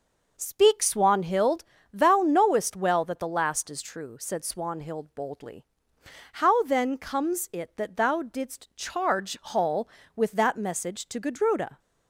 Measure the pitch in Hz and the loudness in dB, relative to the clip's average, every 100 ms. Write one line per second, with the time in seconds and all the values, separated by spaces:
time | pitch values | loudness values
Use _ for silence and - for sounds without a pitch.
0 | _ _ _ _ - - 415 415 - 220 | _ _ _ _ -14 6 6 6 -2 2
1 | 196 202 170 190 226 330 - _ _ 202 | 4 4 0 2 2 0 -8 _ _ 2
2 | 320 392 339 311 427 254 - 190 185 175 | 4 6 4 4 4 4 0 -2 2 2
3 | 165 175 170 170 156 156 - 143 - 170 | 0 -6 -4 0 0 -2 -8 -12 -12 -12
4 | 143 113 - 170 - 180 170 165 151 156 | -12 -12 -8 -6 -6 -6 -6 -6 -8 -10
5 | 151 - 139 143 120 - _ _ _ _ | -10 -10 -10 -10 -14 -18 _ _ _ _
6 | - - - - 330 466 311 262 254 269 | -20 -20 -20 0 4 4 2 0 0 -4
7 | - 277 311 349 - 175 165 - 208 185 | -4 -2 -2 -4 -6 -8 -10 -8 -8 0
8 | 233 320 262 262 262 - - - - 359 | 0 0 -4 -8 -8 -10 -20 -14 -8 -2
9 | 370 190 196 - - 226 165 165 226 - | 0 0 -4 -14 -4 -2 0 -2 -6 -14
10 | - - 220 196 220 - 196 170 175 208 | -18 -4 -2 2 0 0 -6 -4 -8 -10
11 | - 240 285 240 440 359 160 - _ _ | -10 -8 -8 0 0 0 -4 -10 _ _